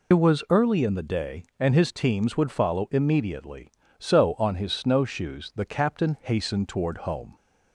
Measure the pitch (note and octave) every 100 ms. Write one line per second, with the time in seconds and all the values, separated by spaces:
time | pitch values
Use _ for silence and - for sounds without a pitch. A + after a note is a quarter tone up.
0 | _ F3+ E3 D3+ - F#3+ A#3 G3+ A#2 F#2+
1 | D#2 F2+ C#2+ D2 - _ C3+ C3+ E3+ -
2 | C#3 G2+ A2+ - D3 - F#2+ F2 G#2 C#3
3 | C#3+ D#3 G#2 D2 C#2 C#2 B1 _ _ _
4 | - E3+ F#2+ - G#2+ F#2 G2 - B2 C3
5 | C3+ - E2+ C#2 - - G2+ - D3 -
6 | D#3+ D3+ - A2+ - G2+ G2+ G2 E2+ E2
7 | - D2 A#1+ - _ _ _